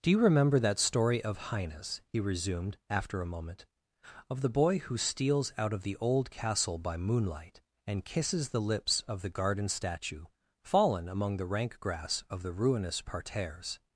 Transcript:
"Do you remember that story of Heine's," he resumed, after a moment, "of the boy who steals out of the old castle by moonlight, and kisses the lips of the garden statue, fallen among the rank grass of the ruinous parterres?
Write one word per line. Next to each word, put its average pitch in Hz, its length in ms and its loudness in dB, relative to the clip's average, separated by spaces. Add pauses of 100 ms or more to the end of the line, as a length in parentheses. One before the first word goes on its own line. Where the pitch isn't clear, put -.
"Do - 60 4
you 190 80 6
remember 147 420 8
that 104 200 2
story 120 440 2
of 104 140 -2
Heine's," - 640 -6 (100)
he 117 80 0
resumed, 95 580 -2 (120)
after 101 320 -2
a 90 60 -4
moment, 85 400 -10 (640)
"of 131 100 -2
the 135 80 2
boy 156 300 4
who 123 180 -4
steals 135 640 0
out 107 140 0
of 98 100 -4
the 98 140 -2
old 127 340 0
castle 101 480 -2
by 82 180 -4
moonlight, 92 640 -2 (240)
and 101 180 -4
kisses 156 460 -2
the 123 120 0
lips 107 400 0
of 101 200 -6
the 98 80 -4
garden 98 400 0
statue, 82 560 -6 (380)
fallen 131 440 4
among 101 300 -2
the 92 80 -4
rank 104 340 -2
grass 82 520 -4
of 92 100 -6
the 90 100 -6
ruinous 104 500 0
parterres? 90 760 -8 (160)